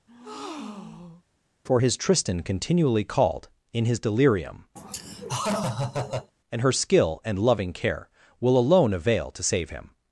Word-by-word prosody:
For 125 Hz, -2 st, +3 dB
his 125 Hz, -2 st, +2 dB
Tristan 110 Hz, -, +1 dB
continually 110 Hz, -, 0 dB
called, -, -, 0 dB, 0.2 s
in 115 Hz, -1 st, -1 dB
his 120 Hz, -2 st, 0 dB
delirium, 110 Hz, -, +1 dB, 1.8 s
and 115 Hz, 0 st, -5 dB
her 130 Hz, -, +3 dB
skill 125 Hz, -, +2 dB
and 110 Hz, -4 st, -4 dB
loving 105 Hz, -6 st, +1 dB
care -, -, -4 dB, 0.3 s
will 125 Hz, +1 st, +4 dB
alone 130 Hz, -, +5 dB
avail 105 Hz, +3 st, -1 dB
to -, -, -14 dB
save -, -, 0 dB
him. -, -, -15 dB
115 Hz, 120 wpm, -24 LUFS, 100-130 Hz, 1.8 s, alone